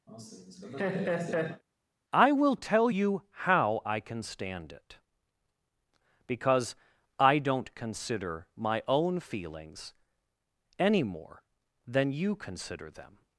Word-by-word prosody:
I 245 Hz, +4 st, +8 dB
will 285 Hz, -2 st, +4 dB
tell 220 Hz, +3 st, +3 dB
you 200 Hz, -3 st, 0 dB
how 160 Hz, -, +3 dB
I 110 Hz, 0 st, -2 dB
can 115 Hz, +1 st, -10 dB
stand 95 Hz, -8 st, -9 dB
it. -, -, -21 dB, 1.3 s
Because 125 Hz, -2 st, +1 dB, 0.5 s
I 135 Hz, +2 st, +8 dB
don't 130 Hz, -6 st, -2 dB
consider 100 Hz, -7 st, -6 dB
my 110 Hz, 0 st, -2 dB
own 170 Hz, +7 st, +2 dB
feelings 80 Hz, -, -11 dB, 0.8 s
any 195 Hz, 0 st, +4 dB
more 95 Hz, -6 st, -11 dB, 0.4 s
than 135 Hz, +3 st, +1 dB
you 200 Hz, +7 st, -1 dB
consider 90 Hz, -, -11 dB
them. -, -, -21 dB
125 Hz, 100 wpm, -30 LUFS, -, 1.3 s, I